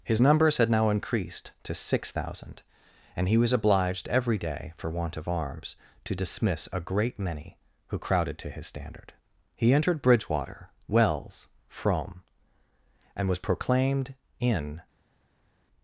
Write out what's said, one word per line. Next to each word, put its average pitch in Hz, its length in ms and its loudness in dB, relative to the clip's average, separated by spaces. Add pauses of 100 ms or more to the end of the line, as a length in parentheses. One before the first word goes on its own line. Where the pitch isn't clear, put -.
His 113 180 2
numbers 151 380 4
had 117 120 4
now 110 200 4
increased 104 600 -2 (120)
to - 120 -6
six - 360 0
thousand; 78 520 -6 (520)
and 92 120 0
he 107 80 4
was 117 160 4
obliged 95 580 2
every 123 280 0
day, 80 380 -6
for 82 160 -4
want 85 260 -4
of 78 100 -6
arms, 78 480 -4 (280)
to - 100 -4
dismiss 92 580 0
a 92 80 -2
great 104 380 -2
many 82 400 -6 (300)
who - 100 -4
crowded 85 400 0
to 76 140 -8
his 76 160 -8
standard. - 480 -10 (420)
He 120 180 4
entered 160 280 2
Bridgewater, 78 680 2 (200)
Wells, 98 580 0 (220)
Frome; 82 540 -2 (920)
and 98 140 0
was 90 100 2
proclaimed 131 760 0 (260)
in 82 400 0 (1040)